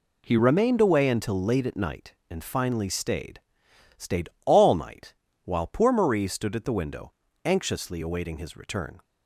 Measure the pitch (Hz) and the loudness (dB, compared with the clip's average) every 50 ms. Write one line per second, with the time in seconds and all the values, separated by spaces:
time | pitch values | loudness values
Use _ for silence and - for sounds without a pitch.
0 | _ _ _ _ _ - 120 113 117 127 143 190 226 247 254 220 220 196 165 143 | _ _ _ _ _ 0 2 6 6 6 6 4 4 2 4 4 4 4 6 4
1 | 143 135 123 113 - - 98 92 92 104 123 135 123 123 - - 101 78 67 - | 4 4 2 0 0 -2 -2 0 0 0 0 0 0 -2 -4 -4 -4 -4 -4 -10
2 | _ - _ _ _ _ 87 82 - - - 131 127 127 123 113 101 92 - - | _ -20 _ _ _ _ -12 -12 -12 -6 -4 -2 -2 0 -2 -2 -2 -4 -4 -6
3 | - - 104 73 - - - - _ _ _ _ _ _ _ _ _ _ _ _ | -4 -4 -4 -4 -6 -10 -18 -20 _ _ _ _ _ _ _ _ _ _ _ _
4 | - - 98 87 82 - _ _ _ - 156 202 214 170 107 80 64 57 - 50 | -6 -4 -4 -4 -4 -6 _ _ _ 4 6 6 6 6 4 2 -2 -10 -16 -20
5 | - - _ _ _ _ _ _ _ - 90 85 82 - - - 214 254 254 220 | -20 -20 _ _ _ _ _ _ _ -6 -4 -4 -4 -6 0 2 2 2 4 4
6 | 190 147 113 104 98 95 - - - 107 98 117 - 143 120 98 82 73 71 - | 2 2 2 0 -2 -4 -6 -6 -6 -4 -6 -4 -4 -4 -4 -2 -4 -4 -8 -12
7 | - - _ _ _ _ _ _ _ 160 185 190 - - 95 87 - - 90 82 | -14 -16 _ _ _ _ _ _ _ -2 -2 0 -2 -4 -6 -6 -6 -8 -8 -8
8 | 82 82 87 87 87 82 82 73 80 76 - - - - - 104 76 62 - 92 | -6 -4 -4 -4 -6 -6 -8 -10 -10 -12 -14 -16 -14 -8 -6 -6 -6 -8 -12 -18
9 | _ _ _ _ _ | _ _ _ _ _